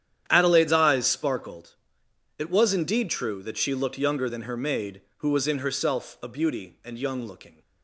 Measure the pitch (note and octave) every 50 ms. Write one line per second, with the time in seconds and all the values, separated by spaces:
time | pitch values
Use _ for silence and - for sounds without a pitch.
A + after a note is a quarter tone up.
0 | _ _ _ _ _ _ D3+ E3+ F3+ F3 E3+ E3 E3 D3 D#3+ D#3+ D#3+ D3+ C#3 B2+
1 | A#2+ - - - - C#3+ C3 A#2+ - G#2+ F2+ E2 - - _ _ _ _ _ _
2 | _ _ _ _ _ _ _ - D3+ D#3 F3 G3 A#3 G3+ F#3+ F3+ D#3+ C#3 G#3 A#3+
3 | A#3 E3 - - C3 A2+ G2+ F#2+ F#2+ A2 G#2+ - - C#3+ C#3 C3 C3+ B2+ C3 C3+
4 | C#3 C#3+ D3+ C#3 C3 B2 A#2 A#2 A2+ A#2 B2 A#2+ C3 D3+ C#3+ A#2 G#2 G2+ F#2+ F#2+
5 | _ _ _ _ - D3 C#3+ C#3+ B2+ D3 D3 C3+ C3 C#3 C3 - - D3+ C3+ B2
6 | - - - _ - B2 G#2+ C#3 D#3+ D#3+ C3 A2 F#2+ F2+ - _ _ A#2+ A#2 A#2
7 | C3 C3+ C3 B2+ A#2+ G#2+ F#2 - - F#2 _ _ _ _ _ _